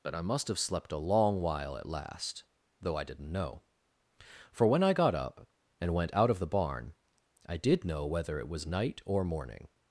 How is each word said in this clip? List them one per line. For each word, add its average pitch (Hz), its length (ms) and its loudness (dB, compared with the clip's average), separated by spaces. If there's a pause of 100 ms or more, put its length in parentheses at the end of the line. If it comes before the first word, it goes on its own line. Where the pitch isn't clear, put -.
But 73 120 -6
I 82 60 -4
must 110 260 -2
have 101 120 -2
slept - 320 -2
a 78 60 -2
long 98 440 2
while 73 360 -2
at - 80 -10
last, - 580 -8 (360)
though 82 180 -2
I 73 60 -2
didn't 71 280 -10
know, 85 300 -4 (880)
for 117 160 4
when 147 160 6
I 190 100 6
got 151 220 4
up 65 320 -6 (320)
and 87 140 0
went 85 200 2
out 110 160 6
of 101 100 2
the 90 80 -2
barn, 73 460 -2 (540)
I 87 100 -6
did 131 280 2
know 76 200 -2
whether 78 340 -2
it 62 80 -6
was 78 180 -6
night 90 400 -2
or 98 180 2
morning. 73 440 -6 (240)